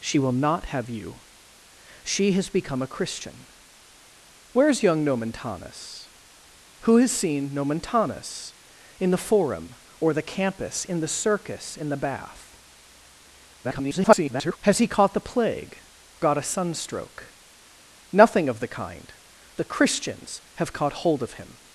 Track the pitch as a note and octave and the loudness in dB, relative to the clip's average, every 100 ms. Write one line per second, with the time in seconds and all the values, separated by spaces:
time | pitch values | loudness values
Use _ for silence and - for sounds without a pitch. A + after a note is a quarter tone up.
0 | - D3+ C3 B2 D3 E3 - C#3 A#2 A2+ | 0 2 2 2 2 0 -4 -6 -6 -8
1 | E2+ - - - - - - - - - | -10 -14 -20 -20 -20 -20 -20 -20 -20 -14
2 | - - G3+ F#3 F#3 F#3+ - C3 C3 - | -6 0 2 2 0 -2 -2 -6 -6 -6
3 | F#3 - - B2 B2+ - - - - - | -6 -6 -12 -16 -20 -20 -20 -20 -20 -20
4 | - - - - - A#3+ D4+ B3+ F#3+ D#3 | -20 -20 -20 -20 -2 4 4 6 4 4
5 | D3 B2 A2+ - B2 F2+ - - - - | 2 0 -2 -6 -8 -8 -10 -16 -16 -16
6 | - - - - - - - - - A#3 | -20 -20 -20 -20 -20 -20 -20 -2 6 6
7 | B3+ - F3+ C#3+ C#3 C#3+ C#3+ D#3+ - A#3 | 6 2 0 0 -2 -2 -2 -2 0 0
8 | F3 G2+ - - - - - - - - | 0 -4 -12 -14 -16 -20 -20 -20 -20 -2
9 | F#3 F3+ - G#3+ D3+ F2 E2+ B2 - - | 0 0 2 2 2 -2 -8 -16 -20 -2
10 | D#3+ D3+ - - F#3+ - G#2 - - F3 | 0 0 -4 -2 -2 -2 -8 -8 -4 -4
11 | D#3 - A3 G3+ - G2+ - - D3+ C#3+ | -4 -2 0 -2 -4 -12 -12 -10 -6 -4
12 | C#3+ A#2 - - - - - - - - | -4 -6 -10 -18 -20 -20 -20 -20 -20 -20
13 | - - - - - - A#2+ C3 C#3 D3 | -20 -20 -20 -20 -20 -10 -8 -4 -4 0
14 | F#3+ G3+ D3 B2+ D#3+ - - G3 A#3+ - | 6 6 4 -2 -4 0 2 4 2 4
15 | G3 G#3 - B3 G#3+ - - - - - | 4 2 -2 0 0 -2 -8 -16 -20 -20
16 | - - D#3+ D3 - - F3 D#3+ - F#2+ | -20 -2 0 0 -2 -4 -4 -4 -6 -8
17 | - - - - - - - - - - | -10 -16 -20 -20 -20 -20 -20 -20 -20 -20
18 | - F#3 A3+ G#3+ C#3+ G#2+ A#2+ - F#2 F2 | -2 8 8 8 0 -2 -6 -6 -10 -10
19 | - - - - - - D#3+ - C#4+ - | -16 -20 -20 -20 -14 -8 -6 2 2 2
20 | - G2+ - - - - E3+ - D3 - | -6 -10 -14 -16 -16 -6 -6 -2 -4 0
21 | F3 D3 A#2+ - F#2+ - - | 0 0 -4 -10 -18 -20 -20